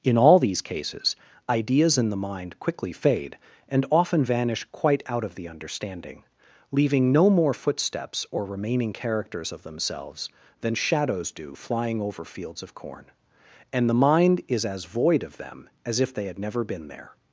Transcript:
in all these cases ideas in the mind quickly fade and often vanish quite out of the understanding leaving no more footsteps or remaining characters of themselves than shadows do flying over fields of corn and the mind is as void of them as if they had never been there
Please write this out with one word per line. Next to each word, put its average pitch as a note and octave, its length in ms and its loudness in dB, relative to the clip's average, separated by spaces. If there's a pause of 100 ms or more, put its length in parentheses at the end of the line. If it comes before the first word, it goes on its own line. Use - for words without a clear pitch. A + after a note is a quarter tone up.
in A#2+ 140 4
all D3+ 220 10
these G#2 220 0
cases - 540 -6 (320)
ideas B2+ 480 2
in A#2 140 2
the G2+ 80 -2
mind G2 420 -8
quickly A2 320 -4
fade F2+ 460 0 (320)
and C3+ 220 2
often E3 320 2
vanish A#2+ 500 0
quite C#3+ 380 0
out A#2+ 160 -4
of F#2+ 100 -10
the E2+ 140 -10
understanding D#2+ 760 -10 (480)
leaving C#3 400 4
no D#3+ 180 6
more E3 240 4
footsteps - 800 -4
or G#2 140 -4
remaining G#2+ 480 -2
characters G#2+ 580 -4
of E2 120 -12
themselves D2 680 -8 (320)
than A2+ 140 0
shadows A#2 580 0
do D2 220 -12
flying A#2 460 -4
over G#2 220 -6
fields E2+ 400 -10
of - 120 -16
corn C#2 320 -14 (680)
and B2 160 2
the A#2 60 2
mind E3 520 6
is A2+ 180 0
as G2 200 -6
void A#2+ 400 2
of D2 120 -14
them B1+ 320 -14 (160)
as A#2 140 -4
if C3 160 0
they G2+ 120 -4
had F#2 120 -8
never G#2+ 240 -4
been F2+ 240 -6
there - 280 -16 (180)